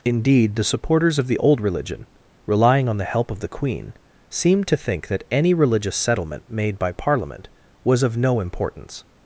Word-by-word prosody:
Indeed 120 -2 +3
the 110 - 0
supporters 160 +5 +1
of 130 - 0
the 115 - 0
old 145 -5 +4
religion, 100 -4 -5 0.4
relying 120 +5 +4
on 110 - -2
the 95 - -5
help 120 0 -1
of 110 -4 -8
the 105 - -6
queen, 135 -6 -6 0.4
seemed 190 +3 +2
to 155 - +3
think - - -5
that 95 -2 -3
any 150 +9 +3
religious 115 - +1
settlement 90 -5 -2
made 105 -3 -4
by 90 -1 -1
Parliament 145 +8 -3 0.3
was 125 +1 +3
of 120 -4 0
no 125 -1 +2
importance. 90 -4 -8
120 Hz, 180 wpm, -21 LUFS, 105-140 Hz, 0.4 s, old